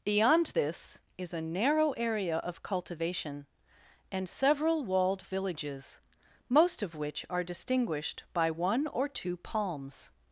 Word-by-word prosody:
Beyond 230 +11 +5
this 155 +4 -2 0.2
is 180 -2 -7
a 165 - -3
narrow 270 - +3
area 215 -8 0
of 175 -1 -6
cultivation 165 -6 -3 0.6
and 190 -1 -3
several 300 +2 +3
walled 190 -1 +1
villages, 160 -8 -5 0.5
most 305 -2 +5
of 170 -4 -6
which 150 -1 -4
are 180 0 -1
distinguished 175 - -1
by 165 -2 +2
one 190 - +1
or 275 -1 -1
two 180 -10 -3
palms. 150 - -4
185 Hz, 130 wpm, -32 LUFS, 165-240 Hz, 0.6 s, Beyond